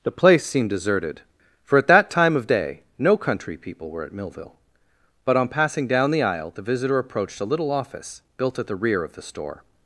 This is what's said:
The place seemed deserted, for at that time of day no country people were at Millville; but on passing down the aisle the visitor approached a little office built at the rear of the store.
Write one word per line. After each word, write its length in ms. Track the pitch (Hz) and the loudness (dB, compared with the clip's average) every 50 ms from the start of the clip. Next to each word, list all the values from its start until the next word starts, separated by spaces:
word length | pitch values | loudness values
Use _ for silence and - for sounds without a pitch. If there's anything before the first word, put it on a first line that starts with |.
| _ | _
The 80 | 131 | -6
place 340 | - - - 185 180 151 - | -2 6 6 6 6 6 2
seemed 240 | - - 139 117 101 | -2 -2 -2 0 0
deserted, 520 | 101 92 85 104 101 95 82 78 - - - _ _ _ _ _ _ _ _ | -2 -2 -2 0 -2 0 -2 -6 -10 -10 -18 _ _ _ _ _ _ _ _
for 140 | - 139 | 2 2
at 100 | 139 135 | 4 6
that 220 | - 175 196 196 - | 8 6 6 6 4
time 260 | - 170 170 165 156 | 0 2 2 2 2
of 120 | 139 113 | 0 0
day 360 | - 131 101 80 69 67 - _ _ _ | 0 0 0 0 -4 -8 -12 _ _ _
no 200 | - 123 175 214 | -2 2 2 2
country 400 | - - 151 110 92 - - 82 | 2 0 -4 -4 -4 -6 -10 -12
people 340 | - - 92 82 _ 80 80 | -10 -12 -14 -14 _ -12 -10
were 120 | 80 82 78 | -8 -8 -10
at 100 | - 95 | -8 -8
Millville; 420 | 98 101 85 - 80 82 - - _ _ _ _ _ _ _ _ _ _ _ _ _ _ | -10 -10 -10 -10 -14 -16 -16 -18 _ _ _ _ _ _ _ _ _ _ _ _ _ _
but 120 | 131 127 | 0 2
on 100 | 127 127 | 2 2
passing 400 | 123 - 151 156 147 - 160 135 | 0 0 -2 -2 0 0 -4 -2
down 240 | 113 127 127 135 143 | 0 2 2 2 2
the 120 | 156 156 127 | 2 2 0
aisle 280 | 101 90 82 78 85 | 0 0 -2 -6 -10
the 100 | - - | -12 -10
visitor 360 | 95 113 127 123 127 131 135 | -4 -4 -4 -2 0 0 0
approached 420 | 131 127 131 - 113 98 - - - | -2 -2 -4 -4 -4 -4 -4 -6 -8
a 60 | 101 | -4
little 260 | 104 143 160 165 143 | -4 -4 -4 -2 -2
office 500 | 143 139 123 - - - - - - - _ _ _ | -4 -4 -4 -6 -14 -16 -14 -16 -18 -20 _ _ _
built 200 | - 127 131 123 | -2 -2 -2 -2
at 100 | - 117 | -4 -6
the 80 | - 104 | -6 -4
rear 280 | 90 107 117 104 90 82 | -2 0 2 2 0 -2
of 100 | 76 - | -4 -10
the 80 | - | -16
store. 420 | - - - 85 76 73 71 - _ _ _ _ _ | -18 -14 -10 -10 -10 -10 -10 -12 _ _ _ _ _